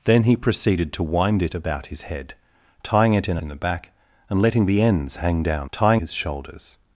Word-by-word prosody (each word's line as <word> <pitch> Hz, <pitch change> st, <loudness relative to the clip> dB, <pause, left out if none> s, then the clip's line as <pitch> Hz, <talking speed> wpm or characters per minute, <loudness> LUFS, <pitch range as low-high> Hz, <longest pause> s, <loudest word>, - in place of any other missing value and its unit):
Then 115 Hz, +1 st, +6 dB
he 120 Hz, +1 st, +5 dB
proceeded 100 Hz, -, +1 dB
to 90 Hz, -, -3 dB
wind 90 Hz, +5 st, +1 dB
it 85 Hz, -, -2 dB
about 80 Hz, -5 st, -5 dB
his -, -, -7 dB
head, -, -, -10 dB, 0.5 s
tying 110 Hz, +1 st, +4 dB
it 100 Hz, -2 st, +1 dB
in 90 Hz, -, -1 dB
a 85 Hz, -, -5 dB
in 80 Hz, -, -9 dB
the 75 Hz, -, -11 dB
back 90 Hz, +3 st, -5 dB, 0.4 s
and 95 Hz, 0 st, +1 dB
letting 115 Hz, -2 st, +3 dB
the 100 Hz, +2 st, +2 dB
ends 90 Hz, -, +1 dB
hang 85 Hz, -1 st, -1 dB
down 75 Hz, -4 st, -3 dB
tying 110 Hz, +1 st, +3 dB
his 85 Hz, -8 st, -2 dB
shoulders. 70 Hz, -2 st, -6 dB
90 Hz, 215 wpm, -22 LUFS, 80-105 Hz, 0.5 s, Then